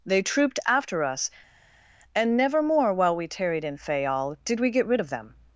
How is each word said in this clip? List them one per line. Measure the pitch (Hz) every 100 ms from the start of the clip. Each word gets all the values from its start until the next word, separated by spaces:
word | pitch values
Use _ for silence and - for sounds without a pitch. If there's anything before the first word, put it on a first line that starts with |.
They | 175 190
trooped | 190 - 285 -
after | - 262 - 175
us, | 143 131 - - - - _ _ _ _ -
and | 208 233
never | 233 269 302
more | 302 311 240
while | 185 180
we | 170 165
tarried | - 180 160
in | 151 143
Fayal | - 143 139 135 135 151
did | - 226
we | 247
get | 247 214
rid | 247
of | 147
them. | 123 110 - -